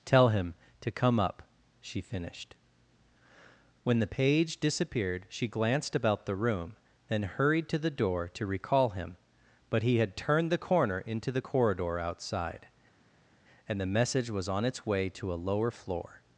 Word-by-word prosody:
"Tell 130 -2 +8
him, 95 -6 -1 0.3
to - - -2
come 125 -2 +3
up," 90 -3 -1 0.4
she - - -7
finished. 85 -2 -9 1.3
When 120 -1 +3
the 110 - +2
page 150 +7 +2
disappeared 120 - 0
she 125 - -3
glanced 115 +7 0
about 110 -4 +1
the 100 -2 -2
room, 100 -6 -1 0.3
then 110 -2 0
hurried 145 - +2
to 160 - 0
the 165 +2 0
door 90 - -1
to 110 +2 -5
recall 120 +6 +2
him, 90 -2 -9 0.5
but 115 -1 +1
he 120 0 +4
had 110 -5 +1
turned 160 +3 +2
the 175 - +4
corner 155 - +2
into 110 +5 -5
the 130 - 0
corridor 100 -11 +1
outside, 85 0 -5 1.0
and 110 -3 -2
the 95 - -1
message 120 +5 +1
was 100 -3 -3
on 100 +3 -1
its 130 -1 -2
way 95 -3 +1
to 90 +1 -6
a 85 0 -7
lower 105 +5 0
floor. - - -8
110 Hz, 165 wpm, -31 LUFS, 95-130 Hz, 1.3 s, Tell